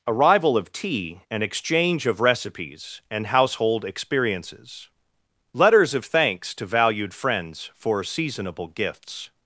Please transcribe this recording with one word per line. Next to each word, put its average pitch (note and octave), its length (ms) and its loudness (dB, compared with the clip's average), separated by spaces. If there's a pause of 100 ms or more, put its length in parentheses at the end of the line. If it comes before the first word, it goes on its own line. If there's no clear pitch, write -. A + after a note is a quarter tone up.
Arrival D3 500 4
of G2 140 -2
tea F2+ 580 -8
and G#2+ 140 -2
exchange E3 600 -2
of G#2+ 160 0
recipes G2 800 -2 (100)
and A2 160 -4
household A2+ 560 2
experiences. G#2+ 1040 -6 (680)
Letters F3+ 400 6
of C3 120 -2
thanks C3 500 0
to G#2 140 -10
valued G#2+ 480 0
friends F2+ 600 -4
for G#2 280 -2
seasonable G2 640 -6
gifts. - 640 -8 (140)